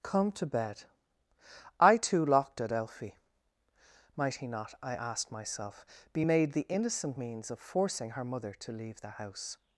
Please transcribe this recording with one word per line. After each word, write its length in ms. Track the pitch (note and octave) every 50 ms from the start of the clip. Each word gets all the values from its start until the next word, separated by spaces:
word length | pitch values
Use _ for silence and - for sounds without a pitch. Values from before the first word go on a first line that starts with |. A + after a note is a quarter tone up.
| -
"Come 280 | - - G3 G3 G#3 G3+
to 120 | - F3+
bed." 380 | C#3+ - A#2 A2+ G#2+ G#2 - - _ _ _ _ _ _ _ _ _ _ _ - - - - - - _ _
I 180 | E3+ G3 A3+
too 280 | A3+ - - G3+ E3+ D#3+
locked 360 | C#3+ C3+ C3+ C#3 - _ -
at 100 | A#2 G#2+
Elfie. 460 | A2+ A2+ A2 A2 - - A#2+ G2+ - _ _ _ _ _ _ _ _ _ _ _ _ _ _ - - - - _ _
Might 200 | - C#3+ C3+ B2+
he 120 | - C#3+
not, 260 | A#2+ A#2 G#2+ G#2+ - - _ -
I 120 | C3
asked 380 | B2 - A#2+ A#2 A2+ - - -
myself, 540 | - G#2+ G#2+ - - - G#2+ G#2 - - - - - - - _
be 120 | _ D#3+
made 300 | D#3 D#3+ D#3+ E3 D#3+ D3
the 140 | C#3 D3+ - -
innocent 500 | F3+ G3 A3+ A#3 - - - D3 B2+
means 340 | C3+ B2 A#2+ A#2 A2+ A2 -
of 80 | B2 -
forcing 520 | - - - F3+ G3 F#3+ - - A#2+ A2
her 140 | A2 C3+ B2
mother 280 | B2 C3 B2 A2 G#2
to 200 | F#2+ _ - -
leave 280 | A#2 A2 A2+ A2+ G#2+ -
the 100 | - G#2+
house? 480 | G2+ - G#2+ G2+ F#2+ - - - - _ _ _ _